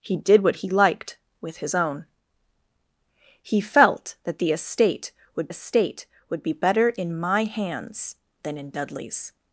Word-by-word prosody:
He 190 -4 -3
did 205 +2 +6
what - - +2
he - - -7
liked 195 +1 +2 0.2
with 160 0 -11
his - - -4
own. 160 -4 -1 1.4
He 210 -2 0
felt 220 +8 +5
that 170 - -6
the 170 -3 +1
estate 225 - 0 0.2
would - - -5
estate - - -2 0.2
would - - -6
be 320 - -2
better 220 0 +3
in 175 -7 -6
my 190 +6 +1
hands 215 +1 -6 0.3
than 150 0 -6
in 140 -1 -12
Dudley's." 145 0 -7
190 Hz, 150 wpm, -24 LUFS, 165-215 Hz, 1.4 s, did